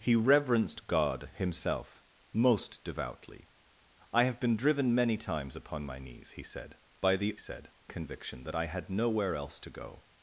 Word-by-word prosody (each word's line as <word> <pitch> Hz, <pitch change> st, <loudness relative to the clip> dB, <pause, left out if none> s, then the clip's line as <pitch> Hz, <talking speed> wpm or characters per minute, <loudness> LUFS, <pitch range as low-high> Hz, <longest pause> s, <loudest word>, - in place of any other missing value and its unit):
He 120 Hz, 0 st, +5 dB
reverenced 125 Hz, -1 st, +4 dB
God, 75 Hz, -6 st, +1 dB
himself, 90 Hz, -3 st, -1 dB, 0.3 s
most 115 Hz, -1 st, +3 dB
devoutly. -, -, -8 dB, 0.6 s
"I 120 Hz, -, +6 dB
have 125 Hz, -1 st, 0 dB
been 120 Hz, -3 st, +2 dB
driven 135 Hz, -1 st, +3 dB
many 120 Hz, -2 st, +4 dB
times 75 Hz, -, -4 dB
upon 75 Hz, -2 st, -7 dB
my 65 Hz, -1 st, -8 dB
knees," 65 Hz, -2 st, -13 dB
he -, -, -11 dB
said, -, -, -9 dB, 0.3 s
"by 95 Hz, 0 st, +5 dB
the 100 Hz, +2 st, -1 dB
said -, -, -9 dB, 0.2 s
conviction 70 Hz, -4 st, -8 dB
that -, -, -6 dB
I 80 Hz, 0 st, 0 dB
had 90 Hz, +3 st, -6 dB
nowhere 110 Hz, -1 st, +1 dB
else 70 Hz, 0 st, -6 dB
to -, -, -11 dB
go. -, -, -12 dB
105 Hz, 165 wpm, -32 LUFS, 75-120 Hz, 0.6 s, I